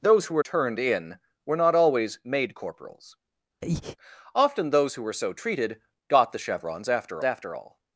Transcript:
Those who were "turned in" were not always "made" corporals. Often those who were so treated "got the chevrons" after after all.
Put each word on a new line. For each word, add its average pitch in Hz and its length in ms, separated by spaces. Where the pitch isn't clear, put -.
Those 208 240
who - 80
were 151 120
"turned 123 340
in" 95 400
were 151 100
not 165 180
always 131 500
"made" 127 320
corporals. - 600
Often 247 360
those 143 240
who 123 80
were 107 100
so 98 220
treated 127 480
"got - 240
the - 60
chevrons" 87 500
after 113 340
after 110 320
all. - 280